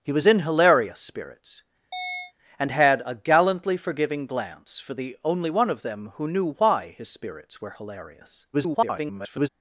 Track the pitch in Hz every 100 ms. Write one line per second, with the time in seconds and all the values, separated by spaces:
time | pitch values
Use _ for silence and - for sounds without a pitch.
0 | - 143 175 220 156 160 175 143 104 -
1 | - - 71 - - - _ _ _ 740
2 | 719 719 719 _ _ _ 139 131 143 131
3 | 123 120 - 156 185 190 196 185 - 151
4 | 151 147 131 127 95 78 - - - 131
5 | 131 - 156 180 165 180 233 135 120 104
6 | 107 - 151 185 175 139 220 143 87 -
7 | 113 - 107 78 - - 104 - 104 98
8 | 82 80 - - - 143 165 147 226 101
9 | 151 98 98 143 143 _